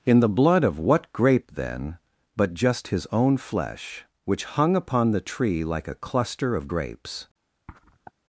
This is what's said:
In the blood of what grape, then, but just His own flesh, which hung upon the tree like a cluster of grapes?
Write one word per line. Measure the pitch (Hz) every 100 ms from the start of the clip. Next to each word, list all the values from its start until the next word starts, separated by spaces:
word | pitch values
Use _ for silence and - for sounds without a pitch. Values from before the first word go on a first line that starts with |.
In | - 120
the | 113
blood | 98 151 180
of | 123 78
what | 82 160 -
grape, | - 127 131 _
then, | - 64 62 73 87 _ _ _
but | - 101
just | 85 123 123 -
His | 95 -
own | 107 131 135
flesh, | - 101 60 55 - - - _
which | - 98
hung | - - 156
upon | 185 - 123 117
the | 101
tree | - - 120 82
like | 80 80 -
a |
cluster | - - 127 117 - 127
of | 101 71
grapes? | 85 65 57 - - - _ _ _ - - _ _ - _ _